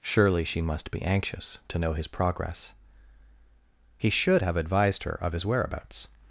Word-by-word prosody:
Surely 95 -6 +4
she 85 0 -2
must 80 -1 -3
be - - -6
anxious 95 +3 0
to - - -3
know 80 -1 0
his 80 0 -3
progress. 90 +2 -2 1.2
He 110 - +2
should 185 - +5
have 85 -1 -1
advised 95 +5 +3
her - - -6
of 90 - -2
his 85 +3 -1
whereabouts. 125 +4 -2
90 Hz, 160 wpm, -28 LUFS, 80-100 Hz, 1.2 s, should